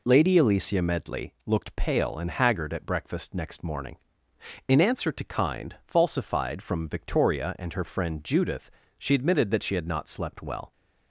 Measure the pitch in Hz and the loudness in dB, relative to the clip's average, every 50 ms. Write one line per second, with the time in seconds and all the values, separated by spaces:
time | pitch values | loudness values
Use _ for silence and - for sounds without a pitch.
0 | _ 120 123 143 160 185 185 180 143 110 101 95 - - 101 95 87 85 87 82 | _ 6 6 8 8 8 6 6 6 6 4 4 2 0 0 0 2 2 0 -2
1 | - - 62 58 58 76 _ _ _ 107 107 104 - - - - - 160 139 117 | -4 -6 -8 -8 -8 -10 _ _ _ 0 0 0 0 -4 0 0 2 2 2 0
2 | 76 58 55 73 87 87 - - 131 123 113 85 78 76 82 80 - - 92 85 | 0 0 -2 -4 -6 -6 0 2 2 2 2 0 -2 -4 -4 -6 -4 -2 -4 -4
3 | - - 87 85 - - - 90 80 - - - - 82 76 71 69 58 64 _ | -2 -4 -8 -8 -6 -6 -6 -6 -6 -6 -8 -8 -6 -6 -6 -6 -6 -10 -12 _
4 | _ _ _ _ _ _ _ _ - - - - _ - 135 139 175 220 254 - | _ _ _ _ _ _ _ _ -20 -18 -18 -14 _ 2 4 4 6 4 2 0
5 | - 165 - - - _ - - 98 76 64 55 55 - - - _ _ - 175 | -2 -4 -4 -4 -10 _ -2 -2 -2 -2 -2 -6 -8 -12 -12 -16 _ _ 2 2
6 | 170 165 - - - - - 76 64 62 69 - - - 92 82 82 78 - 82 | 2 2 0 -6 -4 -2 -2 -2 -2 -2 -6 -8 -6 -4 -4 -4 -4 -4 -6 -8
7 | _ - - 156 139 101 80 67 65 87 90 - 87 85 - 92 85 - - - | _ -2 0 2 2 2 2 0 -4 -6 -6 -6 -8 -6 -6 -6 -8 -4 -4 -4
8 | 90 85 80 76 76 - 131 175 90 85 71 67 - - - _ _ _ _ _ | -2 -2 -4 -6 -4 -2 0 0 0 0 -4 -6 -8 -16 -20 _ _ _ _ _
9 | - - 139 131 127 160 185 160 120 101 107 104 - - 98 90 80 85 82 76 | -2 0 0 0 2 0 2 2 2 2 0 0 0 0 -2 -2 -2 -2 -4 -4
10 | - - - - 87 76 _ - - 73 57 50 - - _ _ _ _ _ _ | -4 -6 -6 -6 -6 -6 _ -10 -8 -8 -8 -8 -8 -14 _ _ _ _ _ _
11 | _ _ | _ _